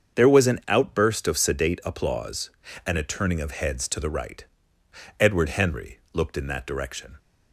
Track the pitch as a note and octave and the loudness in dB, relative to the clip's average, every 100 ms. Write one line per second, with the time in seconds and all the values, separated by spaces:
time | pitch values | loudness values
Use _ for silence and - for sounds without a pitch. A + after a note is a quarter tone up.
0 | _ - B2+ C#3 B2+ A#2 - G#2+ C#3 - | _ 4 8 8 6 -2 0 0 2 2
1 | G#2+ G#2+ - D#2 - C#2 D#2+ F2 - - | 2 2 -2 0 -2 0 0 -2 -6 -6
2 | D2+ A#1+ G#1+ A1 - _ - - - E2 | -4 -4 -8 -10 -12 _ -20 -12 -6 -4
3 | D2 - F#2+ E2+ D2 - D2+ B1+ - - | -6 -4 -2 -2 -4 -4 -6 -4 -6 -4
4 | D#2 D2 A1+ - - _ _ _ _ - | -4 -6 -8 -14 -20 _ _ _ _ -20
5 | - _ G#2 F#2 D2+ - F#2 A#1+ - - | -20 _ 4 4 0 2 0 -2 -12 -20
6 | _ E2+ D#2 D2+ C#2 C#2 - C#2 C2+ - | _ -4 -4 -4 -6 -8 -6 -6 -6 -10
7 | B1+ C2 _ _ _ | -16 -20 _ _ _